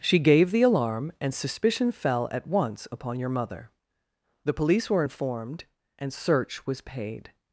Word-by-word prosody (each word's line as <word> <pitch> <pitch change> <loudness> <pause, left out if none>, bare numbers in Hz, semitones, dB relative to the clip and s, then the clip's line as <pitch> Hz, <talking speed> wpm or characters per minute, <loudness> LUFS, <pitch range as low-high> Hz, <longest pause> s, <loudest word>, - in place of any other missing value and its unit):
She 180 - +6
gave 155 +2 +7
the 230 +5 +3
alarm, 145 - +3
and 135 - -1
suspicion 225 - 0
fell 125 - -1
at 125 - -6
once 165 - -1
upon 120 0 -7
your 125 0 -3
mother. 120 -8 -5 0.7
The 150 - 0
police 170 +9 +2
were 190 -6 +3
informed, 135 +1 -5 0.3
and 140 -1 -6
search 150 -4 -1
was 135 -1 -4
paid. 110 -4 -10
140 Hz, 160 wpm, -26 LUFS, 125-175 Hz, 0.7 s, gave